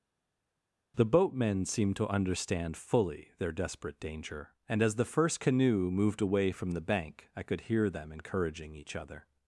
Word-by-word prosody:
The 120 - +5
boatmen 115 - +3
seemed 100 -1 0
to 110 - 0
understand 90 -4 -1
fully - - 0
their - - -3
desperate - - -6
danger, 80 0 -10 0.2
and 110 -1 +1
as 110 -1 +4
the 120 - +2
first 155 +5 +1
canoe 130 -10 +4
moved 105 +3 +1
away 100 -1 +3
from 90 +1 -5
the 85 -1 -6
bank 95 -8 -3
I - - -7
could - - -4
hear 110 -2 +1
them 75 -3 -10
encouraging 80 -1 -5
each 75 - -12
other. - - -11
100 Hz, 165 wpm, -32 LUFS, 85-110 Hz, 0.2 s, The